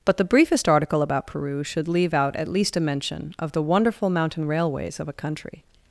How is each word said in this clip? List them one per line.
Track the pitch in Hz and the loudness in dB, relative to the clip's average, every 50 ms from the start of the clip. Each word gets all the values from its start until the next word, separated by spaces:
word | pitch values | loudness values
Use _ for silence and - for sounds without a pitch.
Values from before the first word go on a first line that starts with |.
| _ | _
But | - 185 | 2 2
the | - 196 | 2 2
briefest | 180 - 269 320 - 339 262 - | 4 6 6 6 6 2 2 4
article | 175 151 147 151 - - 151 | 4 4 4 4 2 0 0
about | 147 143 143 135 - | 0 0 -2 -4 -4
Peru | - - 147 143 143 143 143 147 | -6 -8 -6 -6 -4 -4 -6 -6
should | - - 165 151 | -4 -4 -4 -2
leave | 165 170 175 180 170 160 | 0 2 2 2 2 2
out | 147 139 139 139 | 2 0 0 -2
at | - 156 | -4 -6
least | 147 160 196 208 - - | -2 0 0 0 0 0
a | 175 | 0
mention | 160 151 143 139 - - 151 151 - 151 - | 0 0 -2 -2 -4 -6 -8 -8 -10 -10 -8
of | - 165 151 | -8 -8 -2
the | - 160 | -2 -2
wonderful | 151 151 175 202 226 233 220 - 214 190 | 0 2 2 4 4 2 0 0 -2 0
mountain | 180 170 160 156 - 165 156 | 0 0 0 -2 -2 -4 -2
railways | 147 151 160 170 160 135 135 - - - - | -2 0 0 0 -2 -2 -4 -6 -8 -8 -8
of | 151 | -10
a | 151 - | -10 -8
country. | - - 147 151 - - - - - _ _ _ _ _ _ | -8 -6 -6 -6 -8 -10 -16 -16 -16 _ _ _ _ _ _